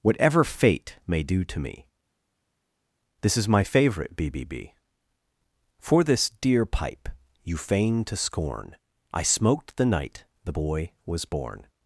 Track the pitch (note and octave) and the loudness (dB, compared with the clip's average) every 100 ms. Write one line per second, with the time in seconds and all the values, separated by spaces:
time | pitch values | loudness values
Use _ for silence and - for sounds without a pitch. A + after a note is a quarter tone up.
0 | G#2+ - D3+ D#3+ C#3+ - B2 D#2 - - | 2 4 4 4 0 4 4 4 -4 -14
1 | - E2 C#2+ F#2 F2+ E2 C2 - _ _ | -4 -2 0 -2 -2 -6 -8 -10 _ _
2 | _ _ _ _ _ _ _ _ _ _ | _ _ _ _ _ _ _ _ _ _
3 | _ _ G#2 A#2+ G#2+ G#2 G2 C3+ C#3 F#2 | _ _ 0 0 2 2 4 4 2 0
4 | C2 - D#2+ D2 - B1 G1+ _ _ _ | -8 -4 -4 -4 -10 -12 -12 _ _ _
5 | _ _ _ _ _ _ _ _ - D#3+ | _ _ _ _ _ _ _ _ 2 2
6 | D#3 B2 - _ C3 B2 A2 - C2+ - | 4 2 0 _ 2 2 2 -2 -4 -8
7 | - - _ _ - E2 - G2 A2 A2+ | -14 -14 _ _ -8 -8 -2 0 2 0
8 | G#2+ G2 - - D#2 G#1+ G1+ - _ _ | -2 -6 -6 -4 -4 -6 -12 -20 _ _
9 | _ F2 F2 - A2 D3+ - - B2+ F2 | _ -4 -2 2 2 2 -4 0 2 2
10 | C#2 - _ _ F2+ D2+ D2+ D#2 E2 _ | -2 -12 _ _ -8 -4 -2 -2 -6 _
11 | - E2+ - D2+ B1 G1+ - _ | -8 -6 -4 -6 -6 -12 -20 _